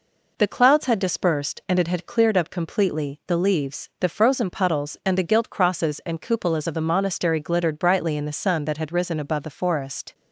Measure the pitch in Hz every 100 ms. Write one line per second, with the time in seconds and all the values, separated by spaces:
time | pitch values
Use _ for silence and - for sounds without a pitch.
0 | _ _ _ _ 208 - 247 302 269 214
1 | 185 - 180 151 147 - - 180 165 175
2 | - - 226 196 156 - 165 - 196 156
3 | 147 135 - 170 190 175 139 - - _
4 | 180 - 233 269 190 - 185 151 147 -
5 | - 185 170 214 240 - 180 180 156 147
6 | - 165 - 226 175 160 156 156 160 175
7 | 196 - 170 160 151 175 170 151 175 185
8 | 170 151 147 147 196 165 147 147 156 175
9 | 175 156 147 151 143 - 180 156 135 -
10 | - _ _